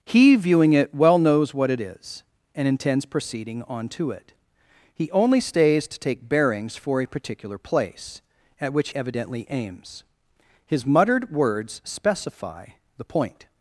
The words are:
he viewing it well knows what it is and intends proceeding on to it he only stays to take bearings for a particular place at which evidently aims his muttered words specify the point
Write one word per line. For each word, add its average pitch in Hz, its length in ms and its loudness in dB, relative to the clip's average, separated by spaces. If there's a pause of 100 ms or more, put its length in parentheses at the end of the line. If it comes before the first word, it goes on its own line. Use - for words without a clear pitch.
he 262 320 6
viewing 170 380 4
it 143 200 2
well 160 240 6
knows 151 360 2
what 135 180 -2
it 127 80 -4
is - 440 -14 (320)
and 139 120 -2
intends 135 380 0
proceeding 117 640 -8
on 117 220 -10
to 156 220 -6
it - 220 -14 (600)
he 160 180 -6
only 240 280 2
stays 151 480 2
to - 120 -16
take 120 300 -6
bearings 117 460 -2
for 135 260 -4
a 127 60 -6
particular 104 500 -12
place - 640 -6 (380)
at 139 140 -6
which 147 220 -2
evidently 117 540 -6
aims 110 540 -10 (640)
his 131 200 -4
muttered 208 460 2
words 113 520 -4
specify 98 840 -6 (320)
the 123 60 -12
point - 420 -6 (160)